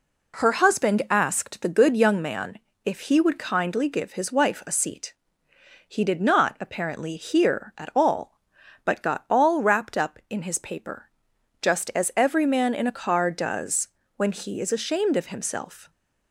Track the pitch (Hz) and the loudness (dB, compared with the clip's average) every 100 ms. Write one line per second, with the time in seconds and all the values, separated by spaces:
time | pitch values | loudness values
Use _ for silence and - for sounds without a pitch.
0 | _ _ _ - 233 226 381 381 226 208 | _ _ _ 0 2 6 4 4 2 2
1 | 214 208 156 - - - 180 170 285 226 | 2 0 2 -2 -6 -6 0 4 4 6
2 | 220 196 156 104 92 - _ _ - 190 | 2 2 -4 -6 -8 -12 _ _ -8 -8
3 | - 285 330 - - 180 175 220 285 202 | 2 4 4 0 -4 -2 -2 -2 -2 -4
4 | - - - 262 277 196 - - - - | -6 -8 -2 0 0 -2 -6 -4 -4 -8
5 | - _ _ _ _ _ _ - _ - | -16 _ _ _ _ _ _ -20 _ -2
6 | 202 170 214 330 165 - 180 - 170 - | 0 2 2 2 2 -2 -12 -6 -6 -6
7 | 160 160 - 320 262 - - - 156 - | -10 -10 -2 2 2 0 -8 -16 -4 2
8 | 302 - - _ _ _ - - - - | 2 0 -8 _ _ _ -20 -6 -4 -2
9 | 165 - _ 240 302 330 208 208 233 - | -2 -4 _ 4 4 4 2 2 0 -4
10 | 156 - _ 214 175 170 - 160 - - | -4 -6 _ -8 -6 -8 -8 -12 -10 -14
11 | _ _ _ _ _ _ 175 175 - - | _ _ _ _ _ _ 0 0 -2 -2
12 | 180 - 269 311 294 262 247 240 240 240 | 0 2 2 2 2 2 0 -2 -4 -4
13 | - 175 175 170 170 101 87 - - _ | 0 2 0 -2 -4 -4 -4 -6 -6 _
14 | _ - 202 196 - 202 185 226 - 330 | _ -4 -4 -2 -10 -6 -4 -4 -2 -2
15 | 415 233 - - - - - - - _ | 0 0 -4 -10 -8 -8 -10 -18 -20 _
16 | _ _ _ | _ _ _